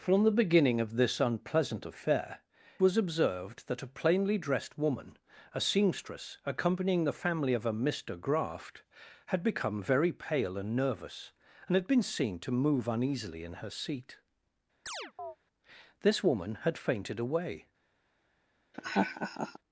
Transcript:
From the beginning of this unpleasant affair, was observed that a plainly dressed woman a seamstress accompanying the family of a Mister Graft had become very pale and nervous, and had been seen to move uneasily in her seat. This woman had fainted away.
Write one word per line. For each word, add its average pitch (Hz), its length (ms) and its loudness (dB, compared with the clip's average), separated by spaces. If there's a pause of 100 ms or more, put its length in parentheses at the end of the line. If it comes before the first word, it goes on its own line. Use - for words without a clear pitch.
From 196 220 4
the 214 180 4
beginning 151 400 6
of 110 140 -2
this 120 240 2
unpleasant 123 680 0
affair, - 540 -2 (420)
was 185 160 4
observed 120 680 0
that - 140 -4
a 127 60 -8
plainly 190 500 2
dressed 143 400 -2
woman 139 400 -2 (360)
a 120 80 -2
seamstress - 840 0
accompanying 180 640 0
the 143 120 0
family 156 360 0
of 110 100 -2
a 117 80 0
Mister 113 460 -2
Graft 101 640 -4 (460)
had 175 140 -2
become 107 400 -2
very 143 300 2
pale 101 460 -2
and 104 180 -4
nervous, 113 560 -4 (340)
and 180 100 2
had 185 120 2
been 262 140 4
seen 101 380 -2
to - 120 -4
move 127 380 2
uneasily 110 520 -2
in 85 220 -10
her 104 60 -8
seat. - 500 -10 (1800)
This 214 240 2
woman 110 320 2
had 165 200 -2
fainted 110 440 -4
away. 131 480 -4 (2000)